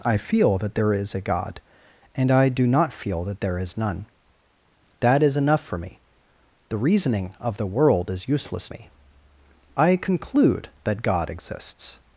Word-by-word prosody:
"I 115 -3 +2
feel 105 - +2
that 105 0 -6
there 105 -1 +2
is 100 0 0
a 95 - -4
God, - - -4 0.5
and 130 0 +2
I 135 +1 +6
do 125 0 +1
not 140 +7 +3
feel 90 -4 -5
that 100 0 -7
there 90 -2 -2
is 90 +1 -6
none; 105 -2 -4 0.9
that 125 +4 +4
is 145 -1 +4
enough 150 +2 +3
for - - -7
me; 85 +2 -12 0.7
the 110 - -3
reasoning 120 - +1
of 120 -4 -4
the 110 - -3
world 100 -3 +3
is 95 -1 -4
useless 145 +1 -2
me. - - -16 0.9
I 170 +6 +5
conclude 230 - +1
that - - -2
God - - 0
exists. - - -4
115 Hz, 170 wpm, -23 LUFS, 100-145 Hz, 0.9 s, I